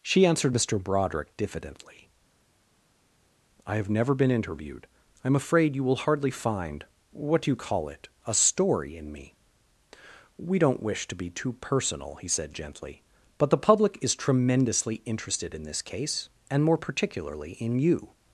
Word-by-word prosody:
She 190 0 +6
answered 155 -7 +3
Mister 110 -2 +2
Broderick 95 -1 -2
diffidently: - - -9 1.6
"I 105 - -4
have 105 -1 -3
never 115 +6 +2
been 135 -1 +3
interviewed. 80 - -5 0.3
I - - -7
am 140 - +4
afraid 150 +1 +3
you 135 - -2
will 130 0 +2
hardly 145 -3 +1
find 90 -12 -5 0.3
what 150 +2 0
do 145 - 0
you 125 - -1
call 90 -8 -4
it? - - -17 0.2
a - - -4
story? 70 +4 +4
in 75 -2 -13
me." 70 -2 -17 1.0
"We 185 +3 -1
don't 145 -10 +3
wish 105 -1 -4
to - - -8
be 90 -1 -8
too 125 +8 -5
personal," 130 +2 -3
he - - -10
said - - 0
gently, - - -13 0.3
"but 145 -1 +3
the 165 - +5
public 210 +2 +5
is - - +1
tremendously 125 -4 +2
interested 110 -7 -4
in 80 -1 -11
this 75 0 -4
case, - - -4 0.2
and 140 +2 +2
more 165 0 +5
particularly 75 - -5
in 120 +2 -3
you. 170 +4 +1
125 Hz, 165 wpm, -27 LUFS, 95-145 Hz, 1.6 s, She